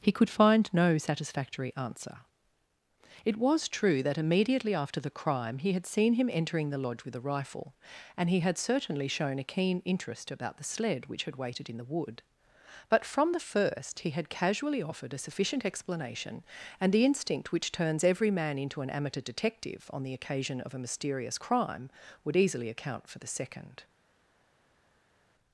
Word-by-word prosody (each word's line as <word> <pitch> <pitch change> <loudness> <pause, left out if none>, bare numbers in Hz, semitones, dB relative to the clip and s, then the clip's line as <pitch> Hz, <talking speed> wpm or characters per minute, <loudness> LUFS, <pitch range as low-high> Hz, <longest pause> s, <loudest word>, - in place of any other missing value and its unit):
He 210 0 +5
could 230 +3 +4
find 215 0 +8
no 170 -2 +6
satisfactory 140 -4 -3
answer. 130 -3 -7 1.0
It 220 -1 +1
was 285 +7 +3
true 175 -10 +3
that 145 +2 0
immediately 210 +8 +3
after 145 -7 -2
the 145 - -6
crime 130 -4 -2
he 195 +6 +1
had 185 -1 -2
seen 225 +3 +4
him 250 0 +3
entering 165 -2 0
the 140 - -3
Lodge 120 -3 -5
with 130 - -10
a 125 - -7
rifle, 140 +1 -5 0.4
and 175 -1 +2
he 185 - +5
had 180 0 +1
certainly 235 - 0
shown 135 -1 -1
a 135 - -4
keen 185 +4 0
interest 185 +1 -3
about - - -7
the - - -15
sled 220 -4 -1
which - - -5
had 155 - -8
waited 125 -2 -7
in 115 - -9
the 120 - -10
wood, 145 -5 -5 0.7
but 225 - +5
from 295 +5 +3
the 345 - 0
first 205 -9 -1
he 175 - -2
had 165 -1 -4
casually 225 +9 +1
offered 160 -3 -8
a 140 - -7
sufficient 195 - -1
explanation, 180 -4 -5 0.4
and 190 0 +4
the 220 +4 +7
instinct 280 +1 +1
which 170 -1 0
turns 160 -2 0
every 185 +4 +5
man 155 -6 0
into 140 +2 -5
an 130 - -5
amateur 145 0 -3
detective 220 - -4
on - - -5
the 130 -1 -6
occasion 135 0 -4
of 135 - -11
a 130 - -7
mysterious 130 +1 -3
crime 225 - -1 0.3
would 150 +4 -1
easily 155 -12 +4
account 110 - -8
for - - -13
the - - -16
second. - - -8
165 Hz, 180 wpm, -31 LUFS, 135-205 Hz, 1.0 s, find